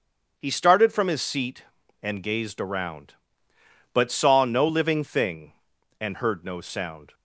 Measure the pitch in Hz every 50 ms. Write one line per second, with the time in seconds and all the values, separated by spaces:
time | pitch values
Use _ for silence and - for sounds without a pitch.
0 | _ _ _ _ _ _ _ _ - 139 - - - 175 180 202 220 220 - 214
1 | 196 185 160 127 - - - 143 123 127 123 - - _ _ _ _ _ _ _
2 | - 104 104 98 90 104 107 117 113 104 98 - 104 92 98 95 92 85 78 73
3 | 73 - _ _ _ _ _ _ _ _ _ _ _ _ _ _ _ _ _ 127
4 | 123 120 - - - 143 135 135 131 123 117 123 147 165 160 160 156 160 160 151
5 | 147 - - 143 117 95 82 78 78 78 _ _ _ _ _ _ _ _ _ _
6 | 107 104 90 - 123 117 104 82 87 95 90 87 87 - - 107 92 85 82 78
7 | 78 82 _ _